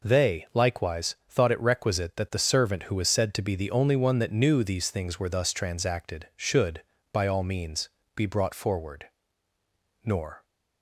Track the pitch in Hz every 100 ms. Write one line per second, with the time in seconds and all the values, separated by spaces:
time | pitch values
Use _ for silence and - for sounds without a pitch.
0 | 104 131 131 82 - 117 123 - 92 85
1 | - - _ - 123 113 117 123 110 90
2 | 85 - 104 101 - 135 117 95 - 95
3 | 87 - 110 - 101 95 98 120 143 135
4 | 127 127 113 110 139 147 98 92 - 101
5 | 90 87 92 92 90 - 92 87 90 85
6 | - 80 - _ - 143 90 80 _ _
7 | _ 107 98 98 92 95 82 78 - _
8 | _ - 104 104 95 - 110 92 78 71
9 | - _ _ _ _ _ _ _ _ _
10 | 113 95 78 - _ _ _ _